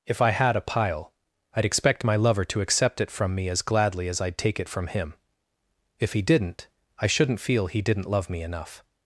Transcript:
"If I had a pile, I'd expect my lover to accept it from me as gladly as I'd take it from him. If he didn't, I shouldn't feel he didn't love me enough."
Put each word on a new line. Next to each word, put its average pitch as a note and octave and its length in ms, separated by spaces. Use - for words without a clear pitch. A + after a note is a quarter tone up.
"If - 160
I A#2 100
had A#2+ 240
a G#2 60
pile, F2 520
I'd A2 120
expect - 380
my G#2+ 120
lover G#2+ 300
to - 160
accept - 400
it G2+ 100
from F#2+ 240
me F#2+ 140
as F2+ 120
gladly G2+ 460
as F2 120
I'd F#2 180
take - 220
it F2+ 100
from F2+ 180
him. E2 260
If - 140
he G#2+ 80
didn't, G2+ 460
I G#2+ 80
shouldn't C3 320
feel A2 280
he G#2+ 140
didn't G2+ 280
love G2 200
me E2+ 120
enough." E2 420